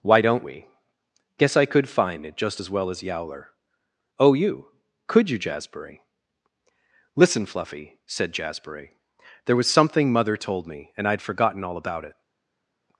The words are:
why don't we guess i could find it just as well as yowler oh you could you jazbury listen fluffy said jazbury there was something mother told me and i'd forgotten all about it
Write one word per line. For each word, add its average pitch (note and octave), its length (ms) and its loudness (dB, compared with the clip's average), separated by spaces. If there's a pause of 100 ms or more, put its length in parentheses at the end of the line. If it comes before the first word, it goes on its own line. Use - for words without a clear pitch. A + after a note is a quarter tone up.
why A2 200 6
don't A2+ 240 2
we C#2 240 -16 (680)
guess C#3 180 4
i C#3+ 100 6
could C#3 220 2
find F2 380 -4
it D2+ 100 -14
just G#2 260 -6
as F#2 100 -10
well F#2+ 200 -2
as F#2 140 -8
yowler E2 460 -8 (680)
oh C#3 140 8
you C3+ 380 -2 (360)
could A3 220 4
you A#2 100 -2
jazbury D2+ 640 -10 (1120)
listen C#3+ 300 4
fluffy D#2+ 640 -10
said E2+ 280 -4
jazbury D2+ 580 -10 (540)
there B2 100 2
was B2 160 0
something D3+ 400 4
mother A2 240 2
told F#2 320 -6
me D2 300 -16
and G#2 100 -2
i'd G#2 140 -2
forgotten G2 420 -2
all F2+ 140 -8
about E2 260 -8
it D2 120 -18 (840)